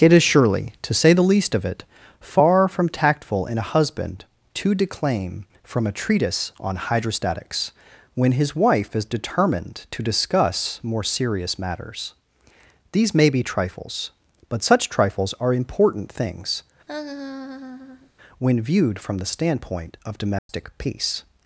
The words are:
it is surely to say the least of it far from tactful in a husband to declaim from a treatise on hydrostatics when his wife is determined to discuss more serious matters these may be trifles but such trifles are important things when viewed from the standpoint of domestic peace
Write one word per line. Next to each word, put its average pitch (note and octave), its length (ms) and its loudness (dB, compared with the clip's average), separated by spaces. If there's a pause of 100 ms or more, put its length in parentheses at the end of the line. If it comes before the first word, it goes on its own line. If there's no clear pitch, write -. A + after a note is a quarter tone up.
it E3 100 8
is E3+ 120 8
surely A2 580 4
to - 140 -4
say D#3+ 180 6
the F3+ 80 6
least F#3+ 320 4
of F#2+ 100 0
it F#2 200 -6 (360)
far F#3 480 4
from F3 220 -2
tactful D3 560 0
in A2 140 -4
a - 120 -6
husband F#2 540 -2 (300)
to G3 180 0
declaim A2 720 -2 (180)
from A#2 220 -2
a G2+ 60 0
treatise A2+ 680 -2
on F#2+ 160 -4
hydrostatics G#2+ 960 -4 (440)
when B2+ 160 4
his C#3 240 0
wife D#3 400 0
is G#2+ 100 0
determined A#2+ 840 -4
to - 100 -8
discuss A2 800 -2
more A2+ 220 -4
serious G2+ 560 -4
matters - 560 -8 (760)
these G#3+ 200 2
may D#3 160 6
be C3 140 0
trifles - 680 -6 (400)
but A2+ 140 -4
such - 260 4
trifles G2 500 0
are B2+ 140 0
important B2 580 0
things F2+ 520 -6 (1800)
when B2+ 200 2
viewed B2 400 0
from G2 200 -6
the - 120 -6
standpoint A#2 760 -4
of A2 100 -10
domestic G2+ 640 -6
peace - 440 -6 (220)